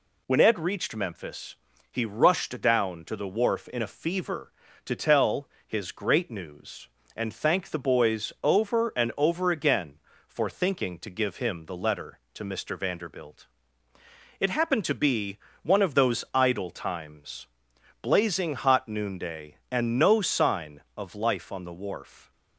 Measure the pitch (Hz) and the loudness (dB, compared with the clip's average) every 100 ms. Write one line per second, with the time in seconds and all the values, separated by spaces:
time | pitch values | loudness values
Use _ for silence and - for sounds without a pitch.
0 | _ _ - 127 196 208 165 202 - 110 | _ _ 0 6 6 4 -2 -4 -6 -4
1 | 92 85 90 - - - _ _ _ - | -4 -4 -10 -10 -16 -18 _ _ _ -4
2 | 113 107 160 175 - 120 120 117 98 85 | -4 4 4 4 -4 0 2 2 0 -6
3 | 82 104 98 101 120 98 - 123 107 - | -8 -6 -4 2 2 2 -4 -4 -4 -4
4 | 165 190 143 80 65 _ _ - - 127 | -4 -4 -4 -8 -10 _ _ -20 -6 -2
5 | 156 147 117 123 139 _ _ 107 92 - | 4 4 4 0 -6 _ _ -6 -6 -6
6 | 104 151 175 107 80 73 - - - _ | 2 2 2 -8 -8 -14 -18 -18 -20 _
7 | _ - 113 - 151 185 - 151 131 127 | _ -6 -6 -2 0 0 -2 -4 2 4
8 | 117 110 - - 143 190 214 233 233 - | 4 2 -6 -4 2 2 2 -2 -2 0
9 | 117 - 156 170 180 156 147 117 78 73 | -2 2 0 2 -2 0 2 2 -2 -14
10 | _ _ _ - 104 - 185 190 95 87 | _ _ _ -4 -4 0 -2 0 -6 -6
11 | 107 90 104 - 120 85 78 90 110 92 | -12 -4 -4 -2 -4 -4 -8 -2 -2 -2
12 | 76 - _ - 101 95 - 92 95 87 | -6 -16 _ -10 -6 -6 -6 -4 -4 -6
13 | 85 85 76 - - _ _ _ _ _ | -10 -12 -16 -18 -20 _ _ _ _ _
14 | - - - _ 190 220 330 247 180 120 | -20 -20 -20 _ -2 0 2 0 0 0
15 | 147 117 101 98 - _ 139 196 190 131 | 2 0 -4 -10 -20 _ 2 4 4 4
16 | 131 117 - 131 131 117 90 - 98 85 | 4 2 -2 2 2 2 -4 -6 -4 -4
17 | 78 76 73 - - _ _ _ _ _ | -8 -16 -16 -16 -16 _ _ _ _ _
18 | 117 175 220 180 170 127 139 131 - 107 | 2 2 2 -2 -4 0 4 2 2 -4
19 | 104 92 90 80 76 _ _ 123 117 120 | -4 -4 -8 -8 -14 _ _ -2 0 4
20 | 170 220 190 - 147 95 78 73 _ - | 4 4 2 0 0 0 -6 -14 _ -10
21 | 95 104 113 98 - 95 87 87 101 78 | -10 -2 0 0 -4 -8 -8 -8 -8 -8
22 | 69 - - _ _ | -12 -20 -20 _ _